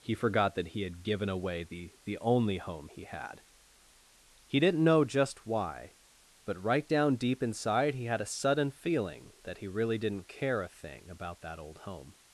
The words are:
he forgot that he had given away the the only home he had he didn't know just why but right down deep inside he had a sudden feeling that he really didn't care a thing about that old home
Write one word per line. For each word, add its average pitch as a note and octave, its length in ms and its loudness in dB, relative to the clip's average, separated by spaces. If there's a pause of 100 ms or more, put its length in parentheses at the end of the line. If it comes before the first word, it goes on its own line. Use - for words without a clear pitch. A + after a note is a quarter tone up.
he A2 120 0
forgot G#2 400 4
that F2 140 -2
he G#2 120 -4
had F2 220 -6
given G#2 260 0
away F2+ 340 -2
the F2 300 -10 (120)
the G#2 120 -4
only A2+ 400 4
home D#2+ 340 -10
he - 120 -16
had - 400 -12 (1040)
he C#3 120 2
didn't D#3+ 240 4
know D#3+ 220 8
just C#3 400 0
why F2+ 480 -4 (500)
but F#2 180 -4
right B2 280 2
down D3 300 4
deep B2+ 260 0
inside A#2+ 520 0
he B2 100 -6
had A2+ 160 -2
a - 140 -6
sudden C#3 360 2
feeling G2 600 -2 (100)
that F2+ 140 -8
he G2+ 100 -8
really A2+ 300 0
didn't G2+ 320 -2
care C3 320 -2
a F2 80 -6
thing D2 400 -14
about F2 320 -10
that D#2+ 180 -10
old D#2 200 -14
home D#2+ 360 -12 (180)